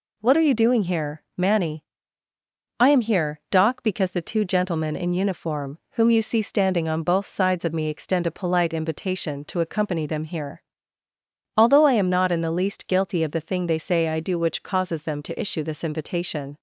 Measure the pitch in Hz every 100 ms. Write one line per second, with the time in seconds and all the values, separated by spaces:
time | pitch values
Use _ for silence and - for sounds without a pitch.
0 | _ _ 220 311 320 233 226 247 180 175
1 | 147 156 _ - 180 214 170 151 _ _
2 | _ _ _ _ _ _ _ _ 254 285
3 | 220 196 151 151 _ 185 208 254 220 -
4 | 190 180 - 220 196 185 180 170 156 151
5 | 175 175 196 180 170 151 139 147 _ -
6 | 233 226 - 226 208 - 190 175 160 160
7 | 160 185 196 - 185 185 165 160 156 151
8 | - 185 170 - 180 180 170 160 156 151
9 | 190 185 - 143 147 175 165 - 214 165
10 | 147 156 156 170 143 170 _ _ _ _
11 | _ _ _ _ _ - 233 277 302 233
12 | 185 180 185 170 165 170 196 - - 185
13 | 196 175 156 156 - 185 175 160 - 170
14 | 160 160 160 175 165 - - 185 185 160
15 | - 147 - - 202 - 156 156 160 151
16 | - 175 175 151 139 147